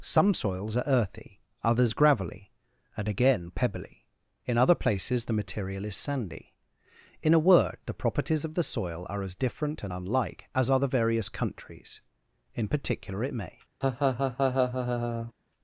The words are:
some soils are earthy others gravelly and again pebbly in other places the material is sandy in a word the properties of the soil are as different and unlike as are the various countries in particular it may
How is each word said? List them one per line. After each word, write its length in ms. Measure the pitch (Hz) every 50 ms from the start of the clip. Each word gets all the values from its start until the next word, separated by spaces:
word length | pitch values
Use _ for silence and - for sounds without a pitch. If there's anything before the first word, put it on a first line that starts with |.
| -
some 300 | - - 160 175 208 190
soils 420 | - - 104 92 92 101 110 104
are 280 | 123 - 147 135 123 107
earthy 380 | - - - - - - _ _ _ _ _
others 320 | - 113 117 113 127 117 -
gravelly 560 | - 147 151 139 101 95 85 85 - 101 _ _ _ _ _ _ _ _ _ _
and 100 | - 104
again 440 | 107 101 - 120 131 127 92 85 87
pebbly 560 | - - 131 113 92 92 87 - - _ _ _ _ _ _ _ _ _ _
in 100 | - 117
other 160 | 117 127 147 170
places 520 | - - 123 104 98 - - 123 123 -
the 140 | - 113 107
material 460 | 104 - - 110 95 95 98 98 101
is 100 | 104 101
sandy 600 | - - - 143 135 110 85 76 - - _ _ _ _ _ _ _ _ _ _ - - _ _ -
in 140 | - 151 165
a 100 | 165 156
word 320 | 180 185 139 98 87 - - _
the 160 | - - -
properties 420 | - 120 - - 135 - 156 151 147
of 120 | 156 160
the 100 | - 160
soil 400 | - - 120 95 87 82 82 90 -
are 120 | 95 104
as 140 | 98 95 -
different 480 | - 131 120 - - 151 147 151 - -
and 100 | 95
unlike 580 | 90 92 90 92 113 131 110 87 - - - _ _
as 160 | 131 127 107
are 80 | 135 131
the 80 | 135
various 400 | 131 139 123 113 117 113 113 107
countries 760 | - - - 123 104 - - - - 82 - - - - - _ _ _ _ _ _ _ _ _ _ _
in 140 | 120 110 104
particular 560 | - 147 - - 117 - - - 95 98 117
it 100 | 143 139
may 240 | 113 95 - - _ - _ _ _ - 135 120 - 143 135 123 113 139 131 - - 139 131 127 131 127 123 117 127 123 123 123 120 120 120 117 117 117 117 _ _ _ _ _ _